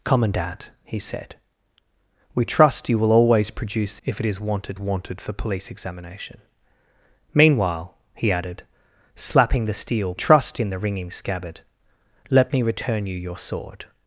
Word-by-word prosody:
"Commandant," 105 - -1
he - - -7
said, - - -4 1.0
"we 120 - +1
trust 150 +3 +4
you 115 - +3
will 110 0 +2
always 115 -2 +5
produce 110 -2 -4
if - - -4
it - - -3
is 100 -3 -2
wanted 100 -2 -5
wanted 95 -2 -5
for 105 - -8
police 100 -2 -5
examination. 90 +1 -10 0.9
Meanwhile," 100 - +4 0.2
he 110 -4 0
added, 90 0 -5 0.5
slapping 120 -4 +3
the 105 - -2
steel 100 -4 -1
trust 150 +5 +4
in 110 - -1
the 95 -1 -5
ringing 95 -3 -5
scabbard, 90 -3 -5 0.7
"let 130 +1 +4
me 130 -2 +2
return 115 -2 -2
you 90 -1 -6
your 90 0 -9
sword." - - -5
105 Hz, 145 wpm, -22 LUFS, 95-115 Hz, 1.0 s, always